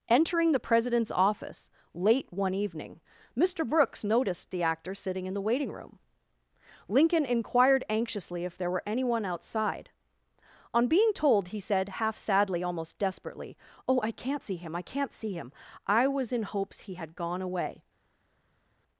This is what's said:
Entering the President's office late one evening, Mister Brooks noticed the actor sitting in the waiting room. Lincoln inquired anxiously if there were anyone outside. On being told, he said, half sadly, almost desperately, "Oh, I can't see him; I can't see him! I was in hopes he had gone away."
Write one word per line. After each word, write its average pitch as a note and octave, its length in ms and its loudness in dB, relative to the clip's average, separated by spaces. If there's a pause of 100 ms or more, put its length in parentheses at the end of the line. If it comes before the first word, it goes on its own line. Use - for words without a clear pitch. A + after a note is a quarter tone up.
Entering E4 420 4
the C#4 80 4
President's A#3 520 2
office - 580 -2 (240)
late A3 380 2
one F#3 220 -2
evening, D#3+ 460 -4 (360)
Mister E4 280 2
Brooks C#4 400 2
noticed G#3+ 480 0
the F3 120 -2
actor E3 300 -2
sitting F#3 320 -4
in F#3 80 -4
the G3 80 -4
waiting A3+ 300 0
room. F#2 280 -14 (880)
Lincoln D#4 380 4
inquired B3 640 2
anxiously G#3 540 -2
if F3 140 -6
there F3+ 140 -2
were F3+ 140 -2
anyone A#3 400 0
outside. F#3 640 -2 (840)
On A#3+ 140 4
being G4+ 260 6
told, G#3 360 2
he G#3+ 100 -6
said, F#3+ 300 0
half A3 280 -4
sadly, F#3+ 460 0
almost F3 340 -4
desperately, D3 600 -4 (300)
"Oh, C4 140 2
I A3+ 100 0
can't C4+ 320 -4
see F#3+ 160 -2
him; E3 180 -8
I F3 80 -4
can't C#4 300 -4
see G#3+ 200 -4
him! C#3+ 200 -8 (340)
I A3+ 200 2
was C4+ 260 0
in A#3 100 0
hopes - 380 -4
he F#3 140 -10
had E3 200 -10
gone F3 280 -4
away." F3+ 420 -4 (1160)